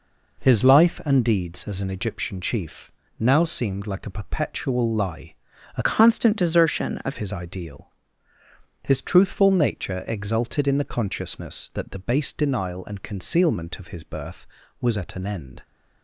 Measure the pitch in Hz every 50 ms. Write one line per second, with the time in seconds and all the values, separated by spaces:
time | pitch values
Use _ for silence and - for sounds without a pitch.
0 | _ _ _ _ _ _ _ - - 131 123 104 120 127 135 151 170 170 - -
1 | - 151 139 135 113 117 110 95 90 85 87 - - 104 98 95 98 95 92 92
2 | - 113 - - - - 98 92 - - - 107 87 76 - - - - _ _
3 | _ _ _ _ 113 123 135 156 170 165 - - 123 101 95 98 98 104 98 95
4 | - 101 - - 101 - - - 156 - - - - 139 123 123 120 113 113 107
5 | 101 92 82 78 71 - - _ _ _ _ - - - - - - - - -
6 | 220 233 220 - - 220 - - 180 165 160 170 165 156 - - 139 127 - -
7 | - 135 - - 107 92 101 87 90 82 - 95 87 78 69 - - _ _ _
8 | _ _ _ _ _ _ _ _ _ _ - - - _ _ _ - - 135 -
9 | - - - 180 196 - - - 202 196 190 180 151 107 80 _ - - 92 92
10 | - - 117 101 98 101 113 113 120 - - 151 139 139 135 143 139 - - 131
11 | 113 95 - - 92 - - - 87 78 - - - - _ 104 - - - 95
12 | - - - 147 147 - - - 151 143 131 110 95 90 87 92 - - 104 95
13 | - - 104 95 - - - 165 185 160 113 87 82 82 - - 87 - - 85
14 | 82 _ - 78 73 80 - - - - - - - _ _ _ - 123 107 104
15 | 87 - - 92 92 101 104 87 69 65 60 - - _ _ _ _ _ _ _